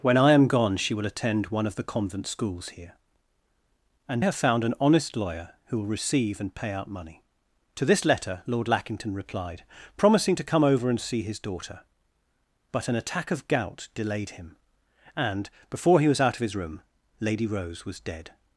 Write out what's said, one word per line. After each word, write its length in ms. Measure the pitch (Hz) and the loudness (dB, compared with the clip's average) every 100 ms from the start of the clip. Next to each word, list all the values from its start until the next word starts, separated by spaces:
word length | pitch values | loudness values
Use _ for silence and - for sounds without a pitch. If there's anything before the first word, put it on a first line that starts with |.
When 160 | 131 127 | 4 6
I 140 | 139 | 8
am 160 | 147 135 | 8 6
gone 300 | 131 110 95 | 4 2 0
she 180 | - | -2
will 100 | 107 | -4
attend 420 | 104 - 120 107 92 | -4 -4 -2 0 -2
one 200 | 110 107 | -2 -2
of 80 | |
the 80 | - | -4
convent 420 | - 120 98 95 | -6 -4 -4 -6
schools 440 | - - 110 87 - | -8 -6 -6 -6 -12
here. 240 | - 85 _ _ _ _ _ _ _ _ _ _ _ - | -14 -20 _ _ _ _ _ _ _ _ _ _ _ -6
And 160 | 120 | 0
have 140 | 190 - | 0 2
found 280 | 135 117 | 2 2
an 100 | 117 - | 0 2
honest 340 | 143 160 - | 6 6 4
lawyer 360 | 117 95 82 85 _ _ | -4 -4 -6 -12 _ _
who 140 | 117 | -4
will 160 | 101 104 | -4 -4
receive 440 | - 147 110 101 | 0 0 0 -4
and 140 | 101 | -8
pay 180 | - 113 | -6 -6
out 160 | 98 - | -6 -8
money." 340 | 95 82 - _ _ _ _ _ - | -12 -14 -18 _ _ _ _ _ -4
To 100 | 139 | 2
this 200 | 202 160 | 4 4
letter 380 | 127 - 92 - | 0 0 -8 -4
Lord 200 | 120 113 | -4 2
Lackington 480 | 110 - 107 107 | 0 0 -8 -6
replied, 500 | 98 - 101 87 87 _ - - - | -6 -6 -8 -8 -12 _ -20 -20 4
promising 380 | 208 214 - 165 | 4 6 2 0
to 140 | 147 | 2
come 140 | 160 | 4
over 240 | 139 135 127 | 4 4 2
and 120 | 117 | -2
see 220 | - 120 | -2 -4
his 180 | 101 107 | -4 -8
daughter. 400 | 107 87 - - _ _ _ _ _ _ _ _ _ | -8 -10 -10 -16 _ _ _ _ _ _ _ _ _
But 160 | 127 - | -4 -2
an 80 | 117 | -2
attack 340 | - 180 - | -2 -6 -4
of 160 | 156 - | -6 0
gout 400 | 139 92 - - | -2 -2 -10 -14
delayed 360 | - 107 104 101 | -6 -4 -4 -6
him, 260 | - 85 _ _ _ _ _ - - | -12 -18 _ _ _ _ _ -14 -4
and, 340 | 120 98 101 _ _ | -4 -2 -6 _ _
before 300 | - 165 175 | -2 4 6
he 80 | 151 | 6
was 120 | 135 | 4
out 160 | 131 - | 2 0
of 60 | |
his 140 | 117 | -4
room, 280 | 101 82 78 _ _ _ _ | -4 -6 -10 _ _ _ _
Lady 280 | 107 107 113 | -2 0 -2
Rose 380 | 104 87 85 | -2 -6 -8
was 140 | 98 92 | -12 -10
dead. 320 | - 82 78 _ _ | -10 -12 -14 _ _